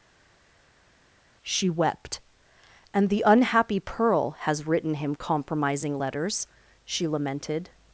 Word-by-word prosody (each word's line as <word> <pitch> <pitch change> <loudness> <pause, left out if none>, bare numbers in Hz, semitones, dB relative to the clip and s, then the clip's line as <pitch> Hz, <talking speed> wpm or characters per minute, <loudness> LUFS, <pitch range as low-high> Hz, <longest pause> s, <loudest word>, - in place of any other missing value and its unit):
She 190 -2 +1
wept. 165 -2 -2 0.7
"And 200 0 +3
the 205 +3 +1
unhappy 225 -2 +6
pearl 225 -10 +1
has 150 0 -2
written 160 -1 0
him 145 0 -4
compromising 145 -2 -2
letters," 145 +9 -2 0.4
she 170 - -2
lamented. 150 +2 -4
155 Hz, 100 wpm, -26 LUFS, 145-200 Hz, 0.7 s, unhappy